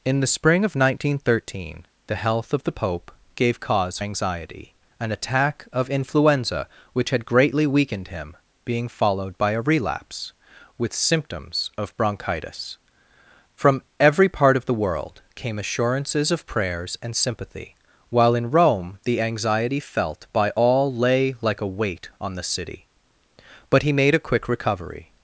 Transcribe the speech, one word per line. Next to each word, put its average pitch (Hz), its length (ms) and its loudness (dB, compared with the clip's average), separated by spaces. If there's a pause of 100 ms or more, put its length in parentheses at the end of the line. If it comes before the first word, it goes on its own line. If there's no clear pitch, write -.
In 139 160 0
the 135 80 0
spring 175 380 2
of 196 100 -4
nineteen 135 440 0
thirteen 87 680 -4 (220)
the 107 80 -2
health 113 400 -2
of 139 80 -4
the - 80 -2
pope 90 400 -4 (240)
gave 120 240 2
cause 92 400 -2
anxiety, 95 760 -6 (260)
an 110 140 -4
attack 135 580 -2
of 131 180 -2
influenza 135 800 2 (240)
which 123 200 -2
had 120 120 0
greatly 139 420 4
weakened 135 440 0
him 78 260 -12 (300)
being 120 240 -2
followed 98 480 -2
by 104 140 0
a 113 100 -2
relapse, 123 720 -4 (440)
with 117 140 -2
symptoms - 880 -4
of 104 180 -8
bronchitis. - 840 -4 (760)
From 135 260 2 (200)
every 151 260 6
part 135 300 4
of 123 80 -4
the 127 80 0
world 92 480 -4 (120)
came 110 240 -8
assurances 135 720 -2
of 170 160 -2
prayers 90 560 -4
and 117 140 -8
sympathy, - 640 -6 (320)
while 120 260 4
in 117 160 -2
Rome 107 540 2
the 117 160 0
anxiety 113 580 -2
felt - 540 -4
by 104 180 2
all 127 420 2
lay 127 460 2
like 107 220 -2
a 101 60 -2
weight 95 420 -4 (100)
on 95 160 -6
the 90 80 -6
city. - 440 -8 (840)
But 131 140 4
he 147 100 2
made 139 200 4
a 160 60 4
quick - 300 -2
recovery. 85 640 -4 (120)